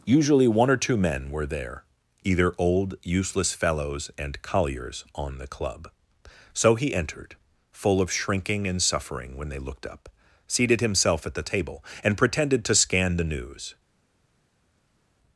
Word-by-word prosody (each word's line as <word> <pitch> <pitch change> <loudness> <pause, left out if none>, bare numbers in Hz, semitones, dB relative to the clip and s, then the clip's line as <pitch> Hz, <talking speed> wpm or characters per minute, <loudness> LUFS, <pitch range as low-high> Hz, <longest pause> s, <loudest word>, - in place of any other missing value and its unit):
Usually 145 -4 +6
one 115 +3 +5
or 135 - +5
two 120 +1 +1
men 75 -8 -1
were 75 +1 -4
there, - - -8 0.4
either 90 -2 +2
old, 90 +2 +1
useless 95 0 0
fellows, 75 -2 -2
and 70 -1 -8
colliers 65 -3 -3
"on 70 -2 -8
the 60 - -13
club". - - -9 0.6
So 115 0 +5
he 140 +5 -2
entered, 85 -5 -6 0.4
full 95 -2 +1
of 90 -2 0
shrinking 100 0 -1
and 90 -1 -3
suffering 65 -7 -1
when 75 +1 -9
they 70 -1 -9
looked 65 0 -11
up, - - -17 0.4
seated 120 -1 +3
himself 105 -6 +3
at - - -8
the - - -5
table, - - -4 0.2
and 105 -1 +2
pretended 135 -1 +2
to 110 - +2
scan 95 -3 +5
the 85 - -1
news. 75 -6 -8
90 Hz, 150 wpm, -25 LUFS, 75-110 Hz, 0.6 s, Usually